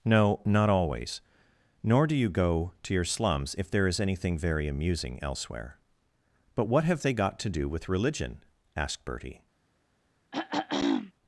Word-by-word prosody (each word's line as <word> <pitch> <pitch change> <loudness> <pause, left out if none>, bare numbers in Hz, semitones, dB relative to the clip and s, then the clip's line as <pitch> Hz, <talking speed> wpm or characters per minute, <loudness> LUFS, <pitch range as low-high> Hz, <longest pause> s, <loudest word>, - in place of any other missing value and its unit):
"No, 110 -2 +5
not 105 +1 +5
always, 80 -11 +1 0.6
nor 125 +8 +6
do 155 - +1
you 120 -5 +3
go 85 -2 +1
to - - -4
your 90 -2 +2
slums 70 -5 0
if 95 -2 -4
there 100 -1 +3
is 90 -2 +1
anything 95 -3 -1
very 75 -2 -1
amusing 75 -3 -3
elsewhere." 70 -2 -7 0.8
"But - - +1
what 145 +8 +4
have 170 -2 +2
they 140 -2 +2
got 100 -4 0
to 110 - -3
do 75 -7 -2
with 80 +3 -7
religion?" 120 +12 -1 0.3
asked - - -4
Bertie. - - -10
95 Hz, 150 wpm, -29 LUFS, 80-110 Hz, 0.8 s, nor